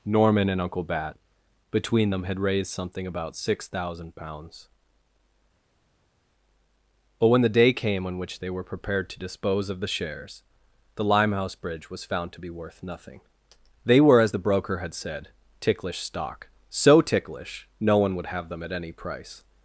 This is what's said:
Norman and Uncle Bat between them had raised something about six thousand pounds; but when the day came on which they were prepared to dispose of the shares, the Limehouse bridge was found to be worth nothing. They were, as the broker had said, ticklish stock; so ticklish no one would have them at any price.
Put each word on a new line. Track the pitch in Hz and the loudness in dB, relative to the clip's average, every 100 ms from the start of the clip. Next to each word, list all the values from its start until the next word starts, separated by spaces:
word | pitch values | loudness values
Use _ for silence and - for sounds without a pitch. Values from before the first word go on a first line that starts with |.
Norman | 104 110 110 104 98 | 2 4 6 6 2
and | 92 | 0
Uncle | 87 92 | -2 -4
Bat | 85 82 78 - _ _ _ _ _ | -4 -4 -6 -12 _ _ _ _ _
between | 110 - 117 104 | -4 0 0 2
them | 95 | -2
had | 90 95 | -4 -2
raised | 98 98 92 | 0 0 -2
something | - 92 - | -8 -8 -8
about | 92 85 80 | -8 -8 -10
six | - - 104 - | -8 -4 -4 -4
thousand | 92 87 85 82 | -8 -6 -8 -14
pounds; | - 78 76 82 - - _ _ _ _ _ _ _ _ _ _ _ _ _ _ _ _ _ _ _ _ _ _ _ _ _ | -14 -14 -12 -16 -20 -20 _ _ _ _ _ _ _ _ _ _ _ _ _ _ _ _ _ _ _ _ _ _ _ _ _
but | 113 | 4
when | 123 | 6
the | 120 110 | 4 6
day | 120 | 4
came | 127 113 98 | 4 -2 -2
on | 92 90 | -4 -6
which | 90 - | -8 -8
they | 92 | -8
were | 92 | -8
prepared | 90 - - 98 95 | -8 -10 -4 -4 -4
to | - | -10
dispose | 92 - 101 98 98 | -12 -6 -2 -2 -2
of | 92 | -6
the | 95 | -6
shares, | - 80 73 - - _ _ _ _ _ - | -6 -8 -10 -16 -20 _ _ _ _ _ -4
the | |
Limehouse | 104 104 107 98 95 | 2 4 4 0 -4
bridge | - 90 82 - | -8 -8 -10 -10
was | 90 | -14
found | - 95 87 | -6 -6 -6
to | - | -12
be | 87 | -12
worth | 85 80 _ | -12 -14 _
nothing. | 90 85 - - _ _ _ _ _ _ | -12 -12 -14 -20 _ _ _ _ _ _
They | 113 127 | 4 8
were, | 151 123 | 10 8
as | 110 | 6
the | 101 | 2
broker | 95 98 92 92 | 0 0 0 -6
had | 87 | -6
said, | - - 73 78 _ _ _ | -10 -10 -10 -12 _ _ _
ticklish | - 104 92 - | -2 -2 -4 -8
stock; | - 87 73 - - _ _ | -10 -8 -8 -10 -20 _ _
so | - 143 156 | 4 8 8
ticklish | - 101 - 65 - - - _ | 6 -2 -2 -14 -14 -16 -18 _
no | 107 104 | 2 4
one | 101 | 2
would | 90 78 | -2 -6
have | 90 82 | -10 -8
them | 82 | -10
at | 85 | -8
any | 90 82 | -8 -10
price. | - 87 71 - - _ _ | -12 -10 -10 -14 -20 _ _